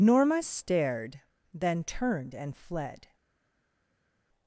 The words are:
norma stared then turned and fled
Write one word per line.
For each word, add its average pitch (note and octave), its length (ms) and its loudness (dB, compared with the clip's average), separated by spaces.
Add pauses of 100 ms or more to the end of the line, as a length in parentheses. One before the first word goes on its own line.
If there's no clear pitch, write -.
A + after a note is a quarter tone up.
norma C#4 400 6
stared C#3 800 -2 (320)
then E3+ 300 -2
turned D3+ 520 -4
and C#3 220 -8
fled - 540 -8 (1400)